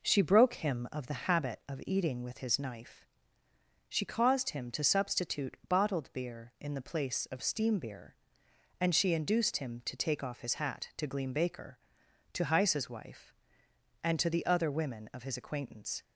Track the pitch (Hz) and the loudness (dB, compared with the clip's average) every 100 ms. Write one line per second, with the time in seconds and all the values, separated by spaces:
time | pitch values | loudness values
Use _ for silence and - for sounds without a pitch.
0 | - - 156 202 247 - 147 120 120 151 | 4 2 8 8 8 4 -2 -2 -2 -6
1 | 135 139 - 170 139 - - 135 - 196 | -4 -4 2 2 2 -6 -8 -8 0 0
2 | 175 123 123 - 127 - 139 117 120 - | 0 -2 -6 -6 -2 0 -2 -6 -14 -20
3 | _ _ _ _ _ _ _ _ _ - | _ _ _ _ _ _ _ _ _ -4
4 | 202 - 240 269 - 143 123 131 151 196 | -2 2 4 4 0 -4 -6 -2 2 2
5 | 196 - 180 - 135 - - 185 208 180 | 2 -2 -2 -2 -4 -6 0 2 4 0
6 | 135 131 127 117 117 _ 147 143 - 160 | -4 -6 -6 -8 -14 _ -4 -4 -2 -2
7 | 135 - - 131 - - 220 208 120 98 | -2 -2 -4 -4 -4 0 0 0 -2 -10
8 | 85 - _ _ _ _ _ _ 180 165 | -14 -20 _ _ _ _ _ _ 2 4
9 | 190 160 151 226 220 - 127 120 - - | 2 2 2 2 2 -2 -6 -6 -8 -4
10 | - 151 127 120 127 - 147 - - - | -2 0 -2 -6 -6 -2 -2 -4 -10 -6
11 | 143 139 131 131 170 - - - _ _ | -4 -2 -2 0 0 -2 -14 -16 _ _
12 | _ _ _ - 143 160 202 147 - 117 | _ _ _ -2 2 4 4 0 -4 -8
13 | - 120 - _ _ _ _ _ _ _ | -12 -16 -20 _ _ _ _ _ _ _
14 | 165 160 170 170 - 175 160 143 151 110 | -2 2 2 0 2 2 2 0 -2 -6
15 | 110 127 127 127 - 147 139 107 - - | -10 -8 -6 -8 -4 -6 -6 -8 -8 -8
16 | _ | _